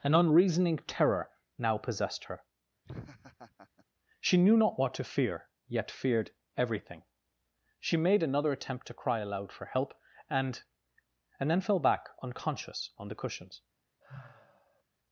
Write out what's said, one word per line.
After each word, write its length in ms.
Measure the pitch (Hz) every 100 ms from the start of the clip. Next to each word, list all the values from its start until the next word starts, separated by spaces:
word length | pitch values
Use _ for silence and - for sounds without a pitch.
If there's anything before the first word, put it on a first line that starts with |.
An 120 | 139
unreasoning 640 | 160 170 156 190 165 175 156 -
terror 420 | - 143 95 - _ _ -
now 180 | 117 107
possessed 460 | - 104 101 -
her. 200 | - 90 _ _ _ _ - 127 - - - _ 117 _ - _ _ _ _ _
She 160 | - 180
knew 180 | 185
not 220 | 226 220 -
what 160 | 131
to 80 | -
fear, 460 | 127 - 117 85 - _ _
yet 200 | 117 107
feared 440 | - 131 113 107 _ _ -
everything. 460 | 123 107 - 87 _ _ _ _ _ _ _ _
She 180 | - 160
made 260 | 170 202
another 280 | 156 139 151
attempt 360 | 135 - 127 -
to 60 |
cry 260 | - - 117
aloud 320 | 101 101 101
for 140 | - -
help 280 | 131 139 - _ - _
and 340 | 135 131 - _ _ _ _ _ _ _ _
and 120 | 143
then 100 | 175
fell 200 | 185 190
back 300 | 135 98 - -
unconscious 680 | 127 - - 139 - - - -
on 120 | 101
the 60 |
cushions. 480 | 107 - - 92 - _ _ _ _ - 135 - - _ _ _ _ _ _ _